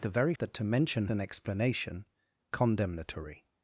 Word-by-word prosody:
The 110 Hz, -, -2 dB
very 125 Hz, -, +3 dB
that 115 Hz, -3 st, -4 dB
to -, -, -1 dB
mention 115 Hz, -2 st, +3 dB
an 110 Hz, -3 st, +1 dB
explanation, 100 Hz, 0 st, -1 dB, 0.4 s
condemnatory. 90 Hz, -9 st, -1 dB
105 Hz, 130 wpm, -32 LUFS, 95-120 Hz, 0.4 s, very